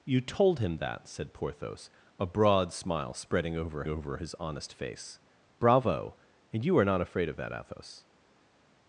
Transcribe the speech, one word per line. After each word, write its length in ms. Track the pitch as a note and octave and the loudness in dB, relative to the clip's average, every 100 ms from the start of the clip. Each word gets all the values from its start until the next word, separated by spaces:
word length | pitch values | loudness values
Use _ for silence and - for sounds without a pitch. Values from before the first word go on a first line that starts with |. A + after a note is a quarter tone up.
"You 180 | - B2+ | 2 0
told 380 | B2+ - G3 D#3 | 0 4 4 4
him 180 | G2 D#2+ | -2 -2
that?" 300 | C2 A#1 - | -4 -6 -12
said 260 | - D2 | -10 -10
Porthos, 560 | - D2 - A1 G1+ - _ _ - | -6 -6 -6 -10 -10 -16 _ _ -6
a 60 | |
broad 480 | F#2 G#2 G#2+ G2 F2+ | -4 4 6 6 2
smile 400 | - F#2 D#2+ B1+ | -4 -4 -2 -4
spreading 420 | - - F#2+ E2 | -10 -2 0 0
over 280 | E2 E2 D2+ C#2+ | -2 -4 -4 -4
over 300 | D#2 C#2+ C2+ | -4 -6 -8
his 180 | D#2 - | -8 -8
honest 380 | D#2+ C#2+ - | -8 -8 -12
face. 460 | - B1+ - - - _ _ _ _ | -10 -10 -10 -16 -18 _ _ _ _
"Bravo! 560 | A#2 C3 A#2 C#2 G#1 - _ _ _ | 6 6 4 -2 -6 -14 _ _ _
and 120 | A2+ | -4
you 140 | C#3+ E3 | 2 4
are 80 | G2+ | 4
not 160 | F#2 | 2
afraid 260 | E2+ G2 E2 | 0 -2 -2
of 80 | C#2 | -4
that, 160 | A#1+ | -8
Athos?" 540 | A#1 - - - - _ _ _ _ _ _ _ _ | -8 -10 -16 -16 -20 _ _ _ _ _ _ _ _